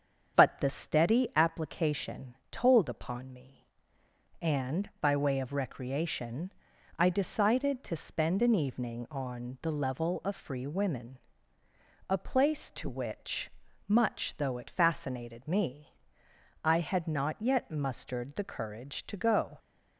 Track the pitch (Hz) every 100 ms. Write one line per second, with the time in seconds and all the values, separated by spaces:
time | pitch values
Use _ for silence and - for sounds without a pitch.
0 | _ _ _ - 151 - 139 - - 151
1 | 170 233 262 151 165 - 156 - 156 151
2 | - 107 127 - _ - 254 247 139 117
3 | - 123 131 127 127 135 _ _ _ _
4 | _ _ _ - 170 143 127 160 202 _
5 | 147 143 143 135 127 143 127 - 127 139
6 | 165 - 117 120 180 - _ _ - -
7 | 180 180 185 - 202 247 285 262 - 165
8 | - - 160 190 240 208 139 127 120 117
9 | 123 143 127 123 120 135 165 151 135 131
10 | 160 180 190 196 - 127 135 170 202 135
11 | 120 131 _ _ _ _ _ _ _ _
12 | - 190 - 262 294 302 - - - 127
13 | 117 - - - - - - - - 214
14 | 233 - - - 139 123 - - 165 -
15 | 131 127 120 117 - 190 160 147 147 _
16 | _ _ _ _ _ _ 160 165 160 185
17 | 160 151 147 - 226 269 - 156 139 -
18 | - 123 123 175 190 - 110 107 139 -
19 | - 185 226 202 98 143 _ _ _